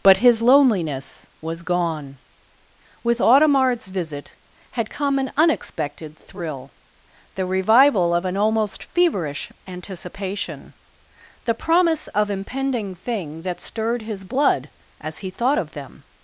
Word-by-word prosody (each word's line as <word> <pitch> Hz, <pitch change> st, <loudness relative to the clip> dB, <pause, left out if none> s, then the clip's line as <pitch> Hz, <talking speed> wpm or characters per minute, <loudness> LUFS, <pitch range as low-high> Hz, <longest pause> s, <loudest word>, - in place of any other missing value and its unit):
But 195 Hz, -1 st, +8 dB
his 235 Hz, +1 st, +5 dB
loneliness 215 Hz, -, +3 dB
was 165 Hz, +1 st, -5 dB
gone. 165 Hz, -6 st, -2 dB, 0.9 s
With 235 Hz, 0 st, +1 dB
Audemard's 260 Hz, -3 st, +4 dB
visit 165 Hz, -6 st, -5 dB, 0.4 s
had 230 Hz, -3 st, -2 dB
come 280 Hz, -2 st, 0 dB
an 265 Hz, -1 st, -2 dB
unexpected 155 Hz, -, 0 dB
thrill, 155 Hz, -9 st, -8 dB, 0.6 s
the 190 Hz, -1 st, -1 dB
revival 190 Hz, 0 st, +4 dB
of 175 Hz, +2 st, +1 dB
an 185 Hz, 0 st, -2 dB
almost 215 Hz, 0 st, 0 dB
feverish 190 Hz, -, 0 dB, 0.2 s
anticipation, 190 Hz, +2 st, -6 dB, 0.7 s
the 230 Hz, -, +2 dB
promise 330 Hz, +4 st, +2 dB
of 210 Hz, 0 st, +1 dB
impending 215 Hz, 0 st, -3 dB
thing 170 Hz, -7 st, -5 dB
that 180 Hz, -1 st, -3 dB
stirred 230 Hz, +1 st, -2 dB
his 215 Hz, -3 st, -6 dB
blood 225 Hz, -, +1 dB, 0.3 s
as 155 Hz, +1 st, -7 dB
he 190 Hz, -, -5 dB
thought 255 Hz, +10 st, +1 dB
of -, -, -3 dB
them. -, -, -10 dB
200 Hz, 125 wpm, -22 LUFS, 175-250 Hz, 0.9 s, But